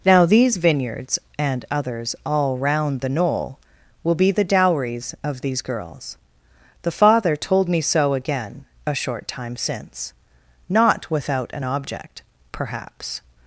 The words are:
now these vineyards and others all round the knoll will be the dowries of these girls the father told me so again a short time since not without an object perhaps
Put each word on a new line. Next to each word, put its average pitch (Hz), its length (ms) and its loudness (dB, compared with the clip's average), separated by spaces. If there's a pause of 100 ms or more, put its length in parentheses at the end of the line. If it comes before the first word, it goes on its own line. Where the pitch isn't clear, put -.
now 185 220 8
these 220 320 4
vineyards 139 600 0 (180)
and 135 320 -2
others 127 460 -4 (100)
all 143 320 0
round 143 440 -2
the 131 80 -2
knoll 135 500 0 (440)
will 165 120 2
be 190 160 4
the 202 120 0
dowries 156 720 0 (120)
of 135 160 -4
these 131 200 -4
girls 95 540 -8 (680)
the 170 80 -2
father 214 440 4
told 185 320 0
me 170 140 0
so 143 320 2
again 131 500 -6 (240)
a 147 80 -2
short - 320 -6
time 120 300 -8
since - 560 -8 (560)
not 214 420 2
without 139 420 -2
an 139 120 -6
object 131 580 -8 (300)
perhaps - 720 -10 (240)